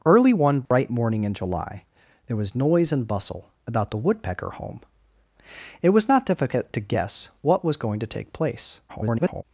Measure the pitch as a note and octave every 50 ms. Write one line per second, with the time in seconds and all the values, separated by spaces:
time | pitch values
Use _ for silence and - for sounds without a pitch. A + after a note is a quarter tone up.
0 | _ D#3+ F3+ A#3 B3+ C4 A#3+ F3 D3 C#3+ C#3+ C#3 B2+ _ B2+ B2+ C3 - A#2+ A#2+
1 | A#2 A2+ A2+ G#2+ G#2 G#2 G2+ - F#2+ F#2 F2 E2 E2+ - G#2 G2+ _ _ _ _
2 | _ _ _ _ _ - A#2+ G#2+ G#2 G2 - B2 C3+ D3+ E3+ F3 E3+ D#3 D#3 C3+
3 | A#2 G#2+ G#2 - - - - F2 - _ _ _ _ - A#2 A2+ G2+ - - G#2+
4 | A#2 F3+ A3 G#3+ - F#2 F#2 - - - - - - G2+ - - - _ _ _
5 | _ _ _ _ _ _ _ _ _ - - - - - - _ - F3 G3+ A3
6 | G#3 - C4+ C4 - - F#3 - C#3+ A#2+ - B2 - _ - A#2 G#2 - A2+ G#2
7 | F2+ - - - - - _ _ - C#3+ F3+ F#3 - E3 C#3+ - - A2 G#2 G#2+
8 | A2+ A2 - A2+ A2 _ - - D#3+ C#3+ - - - - - - _ _ - -
9 | A2 A2 A#2 A#2 D#3+ - - - - _